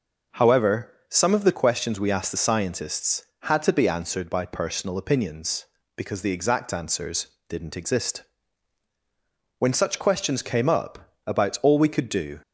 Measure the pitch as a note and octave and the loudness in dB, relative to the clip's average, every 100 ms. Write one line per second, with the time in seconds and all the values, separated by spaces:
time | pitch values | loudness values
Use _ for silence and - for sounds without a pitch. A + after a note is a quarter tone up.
0 | _ _ _ - A#2+ C3 G#2 G#2+ A2 _ | _ _ _ 4 6 6 4 0 -4 _
1 | _ - F3 G#3 G3 - B2 A#2 A#2+ G2+ | _ 0 2 4 2 4 2 2 -4 -2
2 | G2+ G2 - - - A2 F#2+ F2 D#2 - | 0 0 -2 -2 0 0 0 -4 -8 -6
3 | - - _ _ - D#3 - E3 G#2 E2+ | -4 -6 _ _ -2 2 2 4 2 0
4 | F2 F#2+ F2 F#2 F2+ - E2 - F#2+ F#2 | -4 -6 -4 -4 -4 -6 -4 -4 -6 -6
5 | - C#3 F#2+ D#2 - - - _ _ - | -2 -2 -2 -6 -8 -8 -12 _ _ -12
6 | - G2+ G#2 F2+ F#2+ B2 - F2 D#2+ - | -8 -4 -2 -2 -2 -2 -2 -8 -4 -6
7 | D#2+ E2+ - _ _ E2+ D#2+ F2+ E2+ B2 | -4 -6 -8 _ _ -8 -8 -10 -2 -2
8 | - - _ _ _ _ _ _ _ _ | -2 -10 _ _ _ _ _ _ _ _
9 | _ _ _ _ _ _ B2+ B2+ F#3+ - | _ _ _ _ _ _ 0 2 0 2
10 | - F#3 - C3 - A#2+ C3 C#3+ - - | 0 2 -2 -4 -2 0 2 0 -2 -16
11 | - _ - G#2 G2+ - C#3 D3 D3+ D3+ | -20 _ -4 0 0 2 4 6 4 2
12 | A#2+ G2 D2 C#2+ _ | -2 -4 -4 -12 _